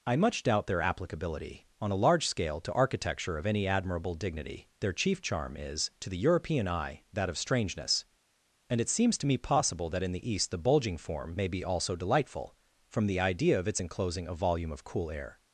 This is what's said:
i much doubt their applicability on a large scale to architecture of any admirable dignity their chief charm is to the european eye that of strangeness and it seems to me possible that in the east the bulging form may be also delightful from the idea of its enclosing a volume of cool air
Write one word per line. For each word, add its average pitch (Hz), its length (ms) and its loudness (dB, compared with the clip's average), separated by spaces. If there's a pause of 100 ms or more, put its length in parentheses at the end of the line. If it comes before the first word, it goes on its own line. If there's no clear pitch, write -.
i 123 120 2
much 202 260 2
doubt 107 240 2
their 90 160 0
applicability 85 840 -4 (120)
on 104 120 -2
a 98 100 0
large 151 240 4
scale 78 360 -2
to - 120 -6
architecture 92 640 0
of 76 80 -6
any 104 220 2
admirable 92 480 0
dignity 80 640 -6
their 98 140 0
chief - 280 0
charm 71 340 -4
is 73 440 -6
to - 100 -8
the 95 80 -4
european 143 500 2
eye 78 360 -4 (100)
that 95 160 0
of 85 80 -6
strangeness 98 640 -2 (640)
and 120 140 2
it - 80 0
seems 233 300 4
to 143 80 0
me 135 100 4
possible 87 540 2
that 92 100 0
in 92 100 0
the 92 200 -4
east 95 180 0
the - 80 -4
bulging 113 400 2
form 80 380 -6
may 98 120 0
be 90 160 -2
also 90 320 -2
delightful 90 600 -2 (320)
from 110 180 0
the 95 140 2
idea 95 400 4
of 90 80 0
its 107 120 -2
enclosing 90 480 -4
a 85 80 -6
volume 85 380 0
of - 140 -10
cool 85 240 -4
air 71 320 -8 (120)